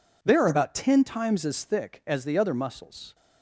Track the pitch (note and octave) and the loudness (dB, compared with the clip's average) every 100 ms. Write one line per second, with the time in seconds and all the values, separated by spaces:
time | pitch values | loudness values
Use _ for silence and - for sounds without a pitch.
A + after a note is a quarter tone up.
0 | _ _ - D4+ G#3 D3 C3+ - - C4+ | _ _ 2 4 4 2 0 -2 2 4
1 | C4 A#3 A3+ G3+ D3+ - - G#3+ A2 - | 4 -2 -2 -2 -2 -6 -4 -4 -4 -12
2 | - C#3 C3 D#3+ G#3+ B2 C3 - - - | -4 -4 -2 0 0 -2 -6 -10 -20 -20
3 | - _ _ _ | -20 _ _ _